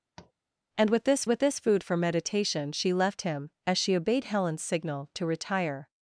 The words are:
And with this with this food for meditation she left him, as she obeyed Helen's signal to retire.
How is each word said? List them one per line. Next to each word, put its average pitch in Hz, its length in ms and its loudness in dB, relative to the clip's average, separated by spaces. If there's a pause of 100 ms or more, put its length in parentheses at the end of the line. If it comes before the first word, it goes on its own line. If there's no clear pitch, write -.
(760)
And 214 140 4
with 226 140 2
this 277 220 2
with 233 140 2
this 277 200 2
food 202 260 2
for 180 140 0
meditation 170 720 0
she 180 220 0
left 185 280 0
him, 151 300 -6 (160)
as 185 100 0
she - 180 2
obeyed 220 300 0
Helen's 180 380 -2
signal 147 500 -4
to - 120 -4
retire. 160 640 -4 (160)